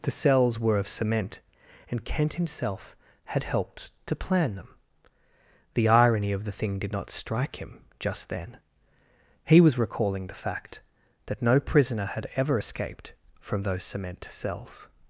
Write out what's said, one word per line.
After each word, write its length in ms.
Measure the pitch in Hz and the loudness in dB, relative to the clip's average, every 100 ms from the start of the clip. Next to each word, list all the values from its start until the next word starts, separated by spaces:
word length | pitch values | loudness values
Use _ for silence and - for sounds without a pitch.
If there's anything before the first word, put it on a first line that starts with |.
The 80 | - | -4
cells 480 | - 143 135 123 113 | 0 2 4 2 2
were 180 | 113 104 | 0 0
of 100 | 98 | 0
cement, 540 | - 107 113 92 - _ _ _ - - | -2 0 -2 -4 -10 _ _ _ -20 -8
and 140 | 120 | -8
Kent 300 | - - 151 | -2 0 0
himself 640 | - 170 - 113 95 - - _ _ | 0 -4 -2 -4 -6 -12 -20 _ _
had 180 | - 135 | -6 -6
helped 480 | - 117 92 - - _ - | -2 -2 -2 -10 -18 _ -8
to 80 | |
plan 400 | 151 - 185 143 | -6 0 0 0
them! 200 | 95 - - _ _ _ _ _ _ _ _ _ | -4 -14 -20 _ _ _ _ _ _ _ _ _
The 140 | - 110 | 0 4
irony 440 | 113 120 110 101 | 6 6 4 0
of 140 | 98 | -2
the 60 | 107 | -6
thing 280 | - 107 98 | -6 -4 -4
did 160 | 101 | -4
not 180 | 101 - | -4 -6
strike 460 | - - 113 135 - | -8 -4 -4 -4 -6
him 240 | - - - _ | -12 -14 -20 _
just 300 | 98 98 - | -6 -6 -8
then. 300 | 92 85 - _ _ _ _ _ _ _ _ | -8 -8 -14 _ _ _ _ _ _ _ _
He 160 | - 160 | 8 10
was 180 | 165 123 | 10 6
recalling 480 | 110 - 104 98 92 | -2 0 -2 -2 -8
the 80 | |
fact 480 | - 104 92 - - _ _ _ _ - | -6 -6 -6 -10 -20 _ _ _ _ -10
that 160 | 107 | 0
no 180 | 117 135 | 4 4
prisoner 460 | - 151 127 113 98 | 6 4 4 -2 -4
had 220 | - - - | -6 -6 -4
ever 220 | 135 120 | 0 0
escaped 580 | - - 92 - - - _ _ | -2 -4 -8 -8 -18 -20 _ _
from 220 | - 101 | -4 -2
those 220 | 98 92 | -2 -2
cement 440 | - 104 92 90 - | -4 -4 -6 -10 -10
cells. 580 | - 101 92 120 - - _ | -6 -6 -6 -10 -18 -20 _